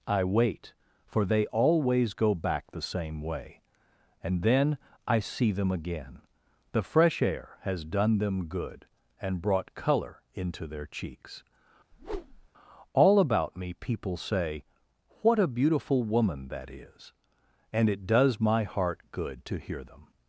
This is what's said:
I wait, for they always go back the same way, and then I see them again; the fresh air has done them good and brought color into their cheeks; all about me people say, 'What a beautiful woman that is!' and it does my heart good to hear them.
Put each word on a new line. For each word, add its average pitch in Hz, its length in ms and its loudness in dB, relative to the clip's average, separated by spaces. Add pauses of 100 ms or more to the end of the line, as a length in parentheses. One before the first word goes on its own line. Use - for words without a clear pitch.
I 101 160 2
wait, 98 500 0 (320)
for 107 200 0
they 107 220 2
always 127 640 2
go 110 200 2
back 82 380 -2
the 85 100 -6
same 80 400 -4
way, 76 400 -6 (640)
and 90 200 0
then 135 360 2 (280)
I 113 140 2
see 110 320 0
them 95 180 0
again; 78 520 -6 (500)
the 113 100 0
fresh 160 400 2
air 82 400 -4
has 92 220 -4
done 101 340 0
them 98 280 -2
good 78 400 -8 (340)
and 95 220 -4
brought 95 320 0
color - 480 -2 (100)
into 90 340 -6
their 76 200 -8
cheeks; - 580 -14 (1500)
all 196 260 6
about 113 340 0
me 90 200 -6
people 104 420 -4
say, 82 480 -2 (560)
'What 226 180 4
a 160 160 2
beautiful 135 500 0
woman 104 440 0
that 65 220 -10
is!' - 420 -18 (600)
and 113 160 4
it 101 160 -2
does 113 340 4
my 110 240 2
heart 90 460 -2
good 71 360 -6
to 92 120 -4
hear 78 260 -6
them. - 260 -20 (180)